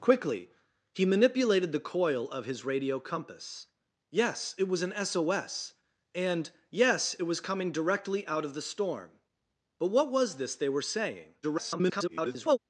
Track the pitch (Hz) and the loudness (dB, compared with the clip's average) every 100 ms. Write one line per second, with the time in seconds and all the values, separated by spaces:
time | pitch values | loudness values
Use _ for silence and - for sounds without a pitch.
0 | - 254 165 104 87 _ _ _ _ - | 6 4 4 -4 -6 _ _ _ _ 0
1 | 190 196 254 254 240 190 180 147 - 180 | 4 6 6 6 4 4 2 -2 -2 0
2 | 170 131 127 135 117 127 131 135 135 131 | 2 0 -2 -6 -6 -6 -2 -2 0 -4
3 | - 170 - - - - - _ _ _ | -4 -6 -6 -14 -14 -14 -18 _ _ _
4 | _ 170 233 - - - 190 180 180 202 | _ 0 0 -2 -10 -2 0 0 -2 -4
5 | 196 180 160 190 - - - _ _ _ | -2 0 0 0 -4 -10 -10 _ _ _
6 | _ 180 185 170 151 _ _ - 247 190 | _ -4 -2 -2 -4 _ _ 2 4 4
7 | - - 170 165 - 190 185 151 165 196 | -2 -2 -2 -2 -2 -2 -2 0 0 0
8 | - 196 180 156 151 143 - - 196 123 | -2 -4 -2 -4 -4 -8 -10 -4 -2 -4
9 | 90 _ _ _ _ _ _ _ 180 233 | -10 _ _ _ _ _ _ _ 2 4
10 | 302 262 240 143 127 - 139 139 - 214 | 4 2 2 0 -6 -2 0 0 -2 -4
11 | 196 95 80 _ 151 156 - - 180 196 | -4 -6 -14 _ -2 -2 -4 0 0 2
12 | 339 - 160 247 320 262 | -4 -2 -4 -2 2 2